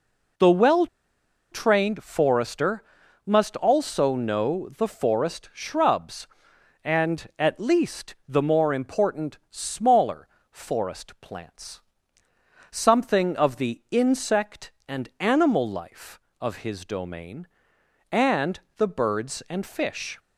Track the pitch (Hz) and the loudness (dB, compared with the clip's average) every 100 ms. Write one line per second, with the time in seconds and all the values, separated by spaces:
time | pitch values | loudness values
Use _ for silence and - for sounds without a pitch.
0 | _ _ _ _ 180 180 247 339 339 _ | _ _ _ _ 4 6 6 4 0 _
1 | _ _ _ _ _ - 226 202 202 196 | _ _ _ _ _ -4 2 2 2 -4
2 | - - 143 123 117 - 160 214 _ _ | -6 0 2 2 0 -2 -4 -4 _ _
3 | _ _ - 208 208 - 185 294 - - | _ _ 0 0 0 -2 2 2 0 0
4 | 139 127 113 107 113 180 151 - 220 - | 0 0 -2 -2 -2 -4 -8 -6 -6 -2
5 | 123 110 160 - - - - 311 311 101 | 0 0 -2 -6 -18 -16 -8 0 2 2
6 | 82 - - _ _ _ _ _ 147 160 | -4 -18 -18 _ _ _ _ _ -2 0
7 | 160 160 - - 151 151 226 349 269 - | 0 -4 -8 -2 -2 0 0 0 0 -6
8 | - - - 139 147 156 151 135 127 - | -18 -20 -2 -2 2 2 2 -2 -4 0
9 | 202 151 156 - _ - - - 233 240 | 0 0 -10 -10 _ -12 -12 -2 4 4
10 | 127 80 - _ _ - - 123 92 85 | 4 -4 -14 _ _ -20 -6 -2 -2 -6
11 | - - - 92 85 _ - - _ _ | -18 -20 -14 -14 -14 _ -20 -20 _ _
12 | _ _ _ _ _ _ - - - 226 | _ _ _ _ _ _ -16 2 4 4
13 | - 202 180 156 147 120 123 117 _ 233 | 4 0 0 2 0 0 -4 -4 _ 0
14 | 254 254 - 208 208 - - _ - 135 | 2 0 0 -2 -2 -16 -20 _ -10 -8
15 | 120 _ 196 277 330 185 117 92 85 - | -8 _ 0 4 4 2 0 -4 -10 -20
16 | - - _ _ 120 98 113 98 90 98 | -20 -20 _ _ -8 -6 -8 -8 -8 -8
17 | 90 85 85 123 175 _ _ _ _ _ | -6 -10 -14 -16 -18 _ _ _ _ _
18 | _ 202 269 175 147 185 _ _ 214 160 | _ 0 2 2 -2 -4 _ _ -4 0
19 | 113 104 127 - - 180 190 - 294 - | 0 0 -6 -12 -8 -8 -8 -6 -6 -6
20 | - - _ | -14 -14 _